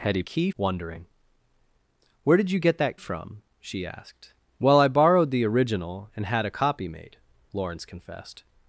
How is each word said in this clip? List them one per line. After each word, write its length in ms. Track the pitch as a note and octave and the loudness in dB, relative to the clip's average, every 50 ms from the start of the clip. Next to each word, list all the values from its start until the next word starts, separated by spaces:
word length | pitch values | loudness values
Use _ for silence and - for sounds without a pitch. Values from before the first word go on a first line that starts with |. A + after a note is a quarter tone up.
Hetty 220 | - G#2 G2 F#2 F2 | -2 0 -2 -2 -4
key, 260 | - - D#3+ E3+ F#3+ - | -4 -2 -2 -2 -2 -2
wondering. 480 | - G2+ F#2+ F#2 F2 F2 E2 D#2+ E2 F2 _ _ _ _ _ _ _ _ _ _ _ _ _ _ _ _ _ _ _ _ _ _ _ _ | -2 -2 -2 -2 -4 -8 -10 -12 -14 -16 _ _ _ _ _ _ _ _ _ _ _ _ _ _ _ _ _ _ _ _ _ _ _ _
"Where 100 | C#3+ E3 | 4 4
did 160 | F#3+ G#3+ F3+ | 4 4 2
you 80 | F#3+ F#3+ | -2 2
get 180 | D#3+ E3+ E3 - | 2 0 0 2
that 180 | D3+ B2+ - | -2 -2 -2
from?" 460 | - - - F#2 D#2+ F2+ - G#2 G#2+ _ _ _ _ | -8 -8 -8 -8 -8 -8 -12 -16 -18 _ _ _ _
she 260 | - - - G2 F2+ | -16 -10 -8 -8 -8
asked. 480 | D#2+ - - - - - _ - - _ _ _ _ _ | -8 -10 -14 -18 -20 -20 _ -20 -20 _ _ _ _ _
"Well, 220 | _ A#2+ C3+ C#3+ C#3+ | _ 4 6 6 6
I 80 | C#3+ | 6
borrowed 440 | C#3 B2+ C#3+ D3+ E3 F3+ F3+ E3 C#3 | 6 4 4 6 6 6 4 4 2
the 120 | C3 B2 A#2 | 2 0 2
original 680 | G#2 A2 B2+ C3+ A2+ A2 F#2 E2+ E2+ F2+ G2 G#2 - _ | 2 2 2 2 2 0 -2 -2 -6 -8 -10 -12 -12 _
and 100 | G#2+ G#2 | -8 -4
had 200 | F#2+ A#2+ A2+ G#2+ | -2 -2 -2 -2
a 60 | G2+ | -4
copy 360 | - - C3+ C#3+ C#3+ - G2 | -2 0 0 0 0 -2 -8
made," 300 | E2+ D#2+ D#2+ E2 - - _ _ _ _ _ _ _ | -8 -8 -12 -16 -20 -20 _ _ _ _ _ _ _
Lawrence 340 | - G2 F#2+ F2 E2+ - - | -6 -4 -4 -4 -6 -10 -12
confessed. 600 | - - F2+ _ - F2 F2+ F2+ - - - _ _ _ _ _ | -14 -16 -16 _ -14 -16 -14 -14 -18 -20 -20 _ _ _ _ _